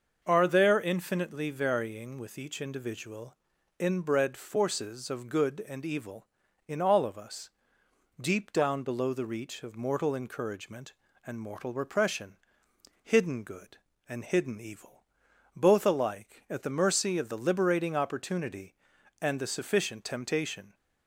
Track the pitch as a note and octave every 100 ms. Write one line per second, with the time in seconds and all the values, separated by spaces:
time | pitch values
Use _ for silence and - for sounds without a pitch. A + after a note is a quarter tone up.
0 | _ _ - E3+ F3+ F3+ G3+ G#3 E3+ F#3
1 | - F3+ F3+ C#3+ D3+ C3+ C#3 A#2+ A2+ A2
2 | A#2+ C3+ A2 - C#3 - C#3 C3+ A#2+ A2
3 | A2+ G#2+ B2 _ _ _ _ _ F3 F#3
4 | D#3 C#3 C3+ C3 - G#3+ G3 - G#2 A#2+
5 | C3 B2+ A#2+ D#3 C#3 C#3+ - C3+ D#3+ D3+
6 | G#2+ G2+ _ _ _ _ - D3+ F#3 G3+
7 | B2 G#2 G#2+ - - _ _ _ _ _
8 | _ - C3 G#3 - E3 C#3+ C#3 C3 B2
9 | C3 C3 A#2 A2+ C3+ - A#2+ A2 B2 C#3
10 | D#3 C3+ B2 - A#2 G2+ - A2 C3 _
11 | _ _ - A#2 A2 G#2 B2+ B2 C3+ G3+
12 | G#3 - G2 - _ _ _ _ - _
13 | - A3+ F3 B2 G#2 F#2 - - _ _
14 | - A#2+ - F3+ C#3 G#2+ A2+ G2+ - _
15 | _ _ _ _ _ - F3 G#3 G3+ D3+
16 | A#2 G2+ G#2 - _ C#3+ C#3+ C#3 F#3+ -
17 | G3+ F3 A#2 A2+ C3+ F#3 F3+ F3 E3+ D3+
18 | C#3+ C3+ - F3+ C#3 G2 F#2+ _ _ _
19 | _ _ D3+ C#3 C3 - - G#3 - A2
20 | - B2 B2 D#3 D#3 - G2 _ _ _